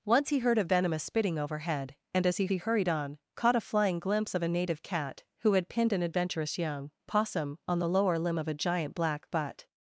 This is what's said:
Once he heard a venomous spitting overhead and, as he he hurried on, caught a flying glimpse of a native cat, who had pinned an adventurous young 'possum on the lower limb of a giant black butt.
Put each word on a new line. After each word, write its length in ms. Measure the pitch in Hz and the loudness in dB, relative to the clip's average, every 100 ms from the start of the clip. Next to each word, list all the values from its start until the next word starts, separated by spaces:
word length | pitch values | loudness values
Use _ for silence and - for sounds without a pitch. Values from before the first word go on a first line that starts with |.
Once 240 | 208 254 285 | 4 2 4
he 100 | 285 | 0
heard 180 | 240 226 | 2 2
a 60 | |
venomous 400 | 175 180 180 156 | 4 2 2 0
spitting 340 | - 226 202 160 | -2 -2 0 0
overhead 580 | 143 151 160 143 135 - _ | -2 -4 -2 -4 -4 -12 _
and, 140 | 185 | 0
as 120 | 180 180 | 0 0
he 100 | 190 | 0
he 100 | 185 | 0
hurried 320 | 220 226 180 | 0 0 2
on, 280 | 156 143 147 _ - | 0 -4 -8 _ 0
caught 200 | 233 247 | 2 2
a 60 | |
flying 360 | - 208 208 170 | 0 0 2 0
glimpse 380 | 185 208 220 180 | 0 -2 0 -2
of 80 | |
a 40 | 170 | 0
native 340 | 175 180 156 | 0 -2 -4
cat, 420 | - 170 139 - _ _ | -4 -4 -4 -10 _ _
who 160 | 214 | 2
had 160 | 196 175 | 2 0
pinned 240 | 226 233 | 0 0
an 80 | 190 | 2
adventurous 560 | 170 180 180 165 156 - | 0 0 -2 -2 -4 -4
young 340 | 160 143 143 _ - | -4 -4 -8 _ -2
'possum 500 | 208 214 180 147 143 - | -2 0 -2 -4 -6 -2
on 140 | 175 | 0
the 80 | 170 | 2
lower 320 | 185 202 165 | 2 2 2
limb 180 | 170 165 | 0 0
of 100 | 156 | -2
a 60 | |
giant 400 | 151 180 175 151 | -2 -2 0 -2
black 380 | - 165 151 _ | -2 -2 -2 _
butt. 340 | 165 143 - - _ | -4 -4 -8 -20 _